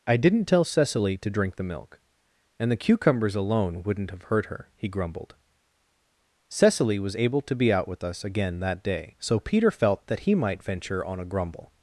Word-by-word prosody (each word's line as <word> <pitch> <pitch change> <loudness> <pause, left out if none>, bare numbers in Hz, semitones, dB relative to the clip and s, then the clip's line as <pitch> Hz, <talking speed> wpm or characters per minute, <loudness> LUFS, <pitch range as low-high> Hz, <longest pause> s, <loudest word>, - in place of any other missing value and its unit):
"I 120 0 +5
didn't 195 - +5
tell 180 -1 +5
Cecily 115 -12 +1
to 105 +2 -5
drink 100 -3 -2
the 95 - -7
milk, 90 -3 -10 0.6
and 115 +2 0
the 120 - +1
cucumbers 135 - +3
alone 100 -4 -1
wouldn't 100 -2 -4
have 90 -2 -15
hurt 110 -2 0
her," - - -12
he 110 - -6
grumbled. 95 -4 -7 1.1
Cecily 150 - +4
was 100 +1 -5
able 120 +5 +1
to 135 - -3
be 125 -3 +4
out 95 -3 +1
with 90 -1 -10
us 90 +2 -7
again 95 -3 -3
that 95 0 -3
day, - - -5
so 115 -2 +1
Peter 220 - +3
felt 100 - +1
that - - -3
he 205 - +3
might 100 - -1
venture 95 0 -5
on 95 0 -7
a 90 - -8
grumble. 90 -2 -6
105 Hz, 200 wpm, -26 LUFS, 95-120 Hz, 1.1 s, I